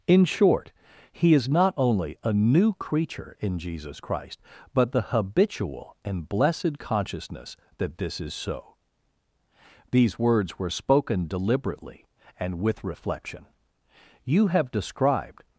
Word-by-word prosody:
In 185 +1 +8
short, 195 +4 +3 0.4
he 170 -2 +5
is 135 -4 +4
not 180 +5 +4
only 105 - +1
a 115 - 0
new 135 - +5
creature 160 -3 -4
in 95 -4 -3
Jesus 80 -4 -9
Christ, - - -7 0.3
but 125 -1 +3
the 125 -5 -1
habitual 110 - -1
and 90 -6 -6
blessed 150 - +1
consciousness 100 - -5 0.2
that - - -5
this - - -5
is - - -7
so." - - -8 1.2
These 120 -4 +4
words 115 -8 +1
were 90 -2 -3
spoken 115 - +1
deliberately 100 - -3 0.3
and 90 -1 -5
with 110 +2 -1
reflection. - - -7 0.8
"You 195 +10 +4
have 160 -8 +1
described 105 -6 -1
120 Hz, 125 wpm, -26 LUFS, 95-155 Hz, 1.2 s, In